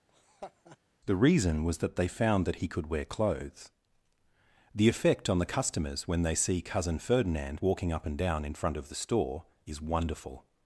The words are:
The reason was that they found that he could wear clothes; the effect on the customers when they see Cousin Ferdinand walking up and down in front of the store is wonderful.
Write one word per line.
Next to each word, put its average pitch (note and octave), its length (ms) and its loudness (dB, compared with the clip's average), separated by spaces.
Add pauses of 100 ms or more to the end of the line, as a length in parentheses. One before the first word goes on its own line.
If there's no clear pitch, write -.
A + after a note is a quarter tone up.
(1040)
The G2+ 100 2
reason F#2 480 4
was E2+ 140 -2
that - 200 -4
they F2+ 100 2
found G#2 380 2
that - 160 -4
he F#2 60 -4
could D#2 180 -6
wear D2+ 180 -2
clothes; D2 680 -6 (1000)
the G#2+ 140 6
effect - 400 4
on F#2 100 4
the F2 160 0
customers D2+ 540 -4
when E2+ 140 2
they E2 120 2
see F2+ 280 0
Cousin E2+ 360 -2
Ferdinand D#2+ 640 0
walking F#2 320 0
up D#2 140 -4
and D2+ 100 -4
down D#2+ 280 0
in D2 100 -6
front D#2 240 -2
of C#2+ 100 -10
the - 60 -16
store D#2 520 -2 (200)
is D2+ 160 -10
wonderful. D#2 640 -4 (200)